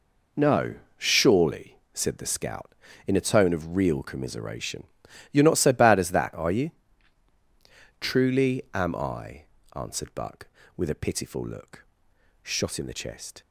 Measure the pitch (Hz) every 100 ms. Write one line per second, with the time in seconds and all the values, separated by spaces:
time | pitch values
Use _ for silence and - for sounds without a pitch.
0 | _ _ _ - 147 107 60 53 _ _
1 | - - - 95 80 - - _ _ -
2 | - - - - 62 50 - _ - -
3 | - 95 - 113 92 85 82 90 92 69
4 | - 67 64 57 55 57 - - - _
5 | _ - - 143 147 - 147 123 120 98
6 | 87 92 60 87 82 104 156 _ _ _
7 | _ _ _ _ _ _ _ - - _
8 | - 131 131 131 135 127 - 98 87 71
9 | 67 58 55 64 _ _ _ - 57 -
10 | - - 53 - - _ - - 85 -
11 | - - - 65 58 53 - - _ _
12 | _ _ _ _ - - 98 - 65 58
13 | - 57 - - _